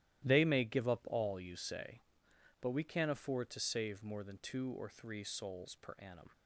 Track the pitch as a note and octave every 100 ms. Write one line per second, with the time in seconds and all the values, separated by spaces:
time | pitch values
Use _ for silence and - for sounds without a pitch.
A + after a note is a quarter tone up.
0 | _ _ B2+ C#3 D#3+ C3+ A2+ C3+ A#2 A#2
1 | - A#2 G#2 F#2+ F2+ F2 - F2 - A#2+
2 | _ _ _ _ - _ B2+ C3 D#3+ F3
3 | D#3 C#3+ - C3 A#2+ - - A#2 A2 G2+
4 | G#2+ G#2 G2 F#2+ - C3 C3 - G#2 -
5 | A2+ G#2+ G2+ - G2+ F#2 F#2+ - - -
6 | G2 E2+ - _